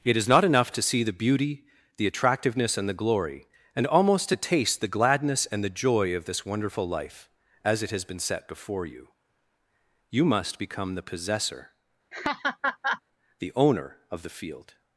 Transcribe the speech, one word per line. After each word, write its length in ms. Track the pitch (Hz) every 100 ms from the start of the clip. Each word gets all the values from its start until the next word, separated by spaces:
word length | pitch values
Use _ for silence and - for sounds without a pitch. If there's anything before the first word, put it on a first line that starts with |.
It 140 | 123 113
is 100 | 107
not 160 | 143
enough 280 | 196 131 120
to 100 | -
see 220 | - 123
the 100 | 110
beauty, 500 | 90 113 135 143 143 _ _ _ -
the 100 | 101
attractiveness 680 | - 127 131 135 117 117
and 140 | - 98
the 40 |
glory, 520 | 90 110 107 80 69 - _ _
and 100 | -
almost 440 | 120 165 196 190 -
to 60 |
taste 460 | 185 - 175 113 -
the 60 | 107
gladness 580 | 107 120 143 147 135
and 180 | - 104
the 60 | 101
joy 460 | 92 135 113 95
of 100 | 90
this 200 | 82 90
wonderful 420 | 101 104 104 - 90
life 420 | 82 76 - - _ _ _
as 200 | 107 107
it 80 | 110
has 120 | 101
been 160 | - 92
set 280 | - 90 -
before 400 | 82 - 98 85
you. 220 | 62 65 _ _ _ _ _ _ _ _ _ _
You 160 | 139
must 340 | 170 104 90 -
become 380 | 98 - 95 92
the 60 |
possessor, 720 | - 87 90 107 - 64 65 _ _ _ _ - 294 - 277 - 269 - 269 240 _ _ _ _
the 140 | 87 127
owner 420 | 147 101 69 - _
of 100 | 87
the 140 | 85 -
field. 380 | 82 69 - _ _